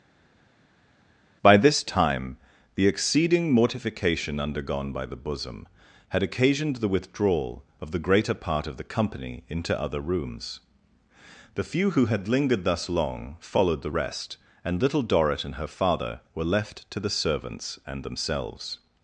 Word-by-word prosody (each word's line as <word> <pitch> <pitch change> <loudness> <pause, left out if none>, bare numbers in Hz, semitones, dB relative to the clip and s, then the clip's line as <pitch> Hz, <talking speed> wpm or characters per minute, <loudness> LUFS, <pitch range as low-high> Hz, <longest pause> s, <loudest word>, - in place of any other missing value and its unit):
By 100 0 +12
this 145 +8 +6
time, 65 - 0 0.4
the 95 - +3
exceeding 170 - +3
mortification 115 - +1
undergone 70 -1 -4
by 65 0 -5
the - - -10
Bosom 70 -4 -8 0.4
had 95 - 0
occasioned 140 +7 +2
the 110 -3 -1
withdrawal 95 - -1 0.2
of 75 - -11
the 90 - -1
greater 100 +7 +3
part 80 -6 -3
of 75 -4 -8
the - - -10
company 60 -2 -4
into 85 +2 -2
other 75 -1 -4
rooms. 80 -5 -5 0.9
The - - -2
few 190 +5 0
who 130 -8 +4
had 105 -4 -1
lingered 130 0 +2
thus 90 -1 0
long 75 -4 -3
followed - - +1
the - - -5
rest, - - -4 0.3
and 90 +1 -2
Little 140 +2 +2
Dorrit 75 -11 +2
and 70 -2 -9
her 75 +2 -6
father - - -1
were 80 - -3
left 105 +5 -2
to - - -6
the - - -2
servants - - -2
and 65 0 -9
themselves. - - -5
90 Hz, 150 wpm, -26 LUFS, 75-115 Hz, 0.9 s, By